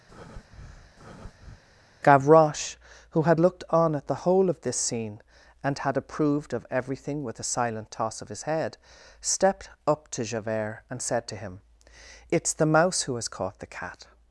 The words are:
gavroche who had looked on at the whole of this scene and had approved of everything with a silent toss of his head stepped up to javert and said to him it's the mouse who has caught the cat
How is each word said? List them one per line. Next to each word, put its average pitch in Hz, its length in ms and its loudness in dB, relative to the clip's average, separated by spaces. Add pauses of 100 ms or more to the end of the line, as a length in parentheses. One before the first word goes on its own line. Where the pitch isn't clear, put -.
(2000)
gavroche 147 720 6 (360)
who 165 100 0
had 160 180 4
looked 180 320 2
on 165 260 2
at 139 120 -8
the - 180 -6
whole 185 240 4
of 156 120 -4
this 123 160 -6
scene 110 440 -6 (420)
and 143 140 -2
had 135 200 -4
approved 147 560 -2
of 117 180 -6
everything 135 520 -6
with 113 160 -10
a 120 40 -10
silent 113 480 -4
toss - 320 -6
of - 60 -16
his 104 140 -12
head 151 340 -4 (440)
stepped - 480 0 (180)
up 147 240 0
to 123 140 -6
javert 110 640 -4
and 127 100 -10
said 120 280 -4
to 110 100 -12
him 98 240 -14 (680)
it's - 240 -2
the 156 140 2
mouse 156 420 2
who 127 60 -4
has 113 140 -8
caught - 320 -8
the 87 60 -12
cat - 380 -14 (260)